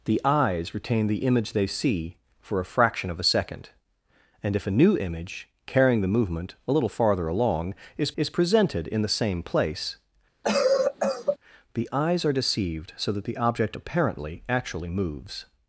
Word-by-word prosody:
The 110 -1 +1
eyes 130 - +2
retain 110 +1 0
the 105 +2 -1
image 120 -4 +2
they 100 -2 +1
see 90 - -2 0.2
for - - -3
a 90 - -3
fraction 115 0 +2
of 85 -1 -7
a - - -6
second, - - +2 0.7
and 105 -1 -2
if 105 - -2
a 100 - -2
new 170 - +6
image 85 -1 -7 0.2
carrying 130 -4 +4
the 95 - 0
movement 95 -4 -1
a - - 0
little 155 +3 +3
farther 100 -7 +1
along 95 -1 0 0.2
is 150 -2 0
is 155 -1 0
presented 175 +5 +2
in 110 - -2
the 105 - -1
same 100 -6 0
place, 405 - -2 1.8
the 115 -1 -3
eyes 160 +5 +1
are 145 - +3
deceived 90 -11 -1
so - - -1
that 100 0 -5
the 115 - -6
object 115 -2 0
apparently 75 +4 -3
actually 125 -9 -2
moves. 85 -8 -5
105 Hz, 165 wpm, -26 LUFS, 90-130 Hz, 1.8 s, new